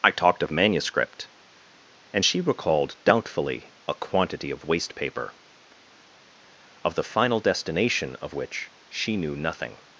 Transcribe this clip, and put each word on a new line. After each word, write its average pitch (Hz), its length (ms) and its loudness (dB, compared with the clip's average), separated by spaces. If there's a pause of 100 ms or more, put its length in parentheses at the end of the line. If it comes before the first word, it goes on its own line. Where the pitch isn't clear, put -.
I 101 80 6
talked - 320 4
of 73 100 -2
manuscript, 80 760 0 (840)
and 98 120 0
she 180 180 0
recalled 82 640 0
doubtfully 73 680 0 (160)
a 73 60 -2
quantity 90 560 0
of 67 140 -8
waste 85 300 -2
paper, 62 400 -6 (1500)
of 85 100 0
the 76 80 -2
final 113 380 2
destination 85 800 0
of - 140 -10
which - 360 -8 (180)
she - 280 -4
knew 78 200 -2
nothing. 71 400 -6 (220)